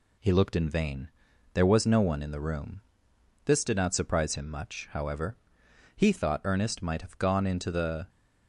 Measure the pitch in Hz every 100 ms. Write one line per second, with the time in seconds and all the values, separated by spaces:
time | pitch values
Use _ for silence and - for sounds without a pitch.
0 | _ _ 95 92 95 87 82 82 78 67
1 | 78 _ _ _ _ - 92 110 113 110
2 | 95 76 73 73 78 76 - 92 _ _
3 | _ _ _ _ - 143 - 98 87 -
4 | 85 85 78 - 71 73 73 - - 78
5 | 73 73 85 - _ _ _ _ _ -
6 | 214 190 78 78 98 95 107 - 85 80
7 | 90 - 95 95 98 90 92 85 82 80
8 | - _ _ _